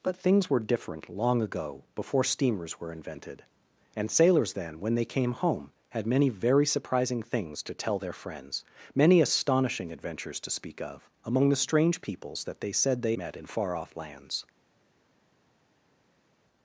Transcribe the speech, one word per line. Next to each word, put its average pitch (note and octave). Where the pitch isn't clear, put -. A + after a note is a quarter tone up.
But F3+
things F#3+
were C3
different G#2+
long A#2
ago, D#2
before -
steamers G#2
were E2
invented; D2+
and G#2+
sailors E3
then, E2
when A2+
they A#2+
came B2
home, G#2
had G#2+
many C3+
very B2+
surprising B2+
things F2+
to -
tell G#2
their F#2
friends, D2
many E3
astonishing C3
adventures D#2+
to -
speak -
of, D2
among C3
the C#3
strange D#3+
peoples -
that -
they G#2
said B2
they A2+
met E2
in D#2+
far F#2
off D#2+
lands. D2